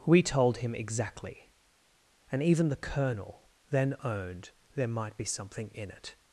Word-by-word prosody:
We 170 +2 +10
told 125 -5 +4
him 120 -1 -3
exactly. 110 -1 -6 0.8
And 135 +1 0
even 170 0 +5
the 135 - 0
Colonel 130 -9 -3 0.2
then 135 0 +2
owned 95 -6 -5 0.2
there 130 -3 +1
might 110 -1 -5
be 120 - -6
something 105 +1 -4
in 105 -3 -10
it. - - -13
120 Hz, 150 wpm, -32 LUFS, 105-135 Hz, 0.8 s, We